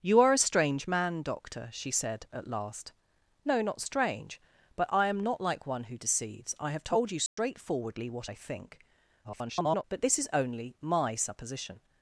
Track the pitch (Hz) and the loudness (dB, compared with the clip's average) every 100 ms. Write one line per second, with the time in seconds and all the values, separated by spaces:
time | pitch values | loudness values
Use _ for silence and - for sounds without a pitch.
0 | 175 220 254 269 - 190 151 139 - 180 | 8 8 10 6 4 4 4 2 0 0
1 | 175 170 147 117 - 120 117 - 135 - | 0 -2 -4 -6 -8 -12 -10 -10 -4 -2
2 | 120 110 - 131 - 113 104 - - _ | -2 -6 -8 -12 -4 -4 -4 -8 -16 _
3 | _ _ _ _ 294 254 220 - - 277 | _ _ _ _ 0 2 0 -2 -4 0
4 | 240 107 - - _ _ _ - 175 190 | 0 -2 -10 -18 _ _ _ -2 2 4
5 | 202 202 214 247 185 156 143 127 113 120 | 4 2 0 0 -2 -2 -4 -6 -6 -6
6 | - - 110 104 123 - 147 151 - 226 | 0 0 -2 -8 -8 -4 -4 -4 2 2
7 | 233 165 - - 247 - - 143 113 113 | 2 -2 -4 -2 -4 -4 -4 -2 -2 -6
8 | 120 120 117 101 - 117 98 - _ _ | -6 -6 -10 -12 -10 -10 -10 -20 _ _
9 | _ _ - - 120 - 160 160 - 185 | _ _ -16 -8 -4 0 2 2 0 -2
10 | 262 - - 147 127 117 123 - 151 170 | 2 2 2 2 0 -4 -8 -8 0 2
11 | 127 110 - 107 117 131 - 92 _ _ | 2 -2 -4 -6 -10 -10 -10 -14 _ _